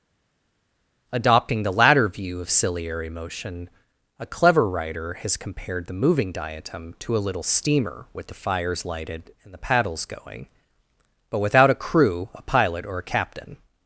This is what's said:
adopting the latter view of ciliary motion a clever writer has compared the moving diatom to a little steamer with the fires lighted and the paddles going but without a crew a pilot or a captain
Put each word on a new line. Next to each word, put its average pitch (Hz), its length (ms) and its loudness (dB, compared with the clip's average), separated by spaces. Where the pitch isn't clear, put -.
adopting 120 500 4
the 98 100 0
latter 120 360 6
view 90 320 -6
of 87 100 -10
ciliary 82 580 -2
motion 87 600 -10
a 120 80 -10
clever 160 420 4
writer 82 460 -6
has - 220 -6
compared 90 500 -8
the 90 60 -10
moving 110 400 2
diatom 82 680 -10
to 117 180 -4
a 101 60 0
little 92 220 -4
steamer 143 680 -2
with 92 140 -12
the - 80 -16
fires 90 500 -2
lighted 82 460 -8
and 98 80 -20
the 95 60 -20
paddles 104 460 0
going - 420 -14
but 110 80 -2
without 131 320 6
a 127 60 2
crew 98 580 2
a - 80 -18
pilot 90 420 0
or 92 140 -6
a 90 40 -6
captain - 540 -6